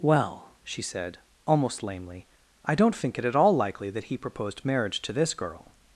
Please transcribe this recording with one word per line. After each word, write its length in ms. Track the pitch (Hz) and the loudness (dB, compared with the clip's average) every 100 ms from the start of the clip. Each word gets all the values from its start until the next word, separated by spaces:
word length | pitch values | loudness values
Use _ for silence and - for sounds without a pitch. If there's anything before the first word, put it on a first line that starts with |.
"Well," 520 | 151 151 101 82 - _ | 6 4 2 -6 -18 _
she 180 | - - | -12 -10
said, 380 | - 98 90 87 _ _ | -6 -6 -8 -10 _ _
almost 380 | - 151 127 - | 2 2 2 -2
lamely, 440 | 104 92 90 90 - _ _ _ | -8 -8 -12 -14 -18 _ _ _
"I 80 | - | -2
don't 220 | 151 226 | 4 4
think 240 | - 135 - | 4 -4 -2
it 60 | |
at 100 | 120 | 0
all 200 | 135 190 | 6 6
likely 360 | 165 101 - 101 | 6 0 -2 -6
that 140 | 107 | -6
he 120 | - 127 | -6 -6
proposed 480 | - - 104 - | -6 -6 -6 -4
marriage 360 | 135 131 104 - | -2 0 0 -4
to 100 | - | -4
this 220 | 113 160 | -2 -2
girl." 380 | - 87 78 - _ _ | -2 -8 -8 -20 _ _